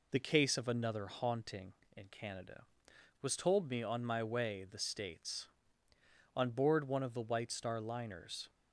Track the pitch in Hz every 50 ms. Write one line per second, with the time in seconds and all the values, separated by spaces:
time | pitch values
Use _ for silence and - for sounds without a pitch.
0 | _ _ - 131 - - - 156 143 127 - - 117 123 120 120 117 113 107 107
1 | 101 98 - - 127 120 117 117 107 - - 98 95 95 - _ _ _ - -
2 | 101 101 - - 117 104 95 92 - - - - - _ _ _ _ - - -
3 | - - _ _ - 131 - - - 175 190 202 180 131 123 120 113 101 117 120
4 | 120 120 117 117 113 110 117 120 120 110 104 95 95 95 95 104 - - - -
5 | 104 90 82 - _ - - - - - _ _ _ _ _ _ _ _ - _
6 | _ - - - - _ _ 127 127 123 113 131 135 147 160 156 147 131 135 135
7 | 135 123 113 123 113 110 117 117 120 - - - - 117 117 113 110 110 117 123
8 | 117 110 95 82 - - - - - - _ _ _ _